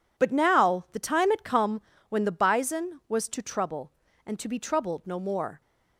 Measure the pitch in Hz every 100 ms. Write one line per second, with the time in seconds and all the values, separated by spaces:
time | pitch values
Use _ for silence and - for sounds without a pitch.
0 | _ _ 254 269 330 349 190 180 - 220
1 | - 311 381 427 - 247 208 214 _ _
2 | _ 214 208 175 190 226 262 320 349 302
3 | _ 226 - - - - 180 151 123 _
4 | _ _ - 214 220 247 - 311 196 160
5 | - 180 190 196 156 151 _ _ _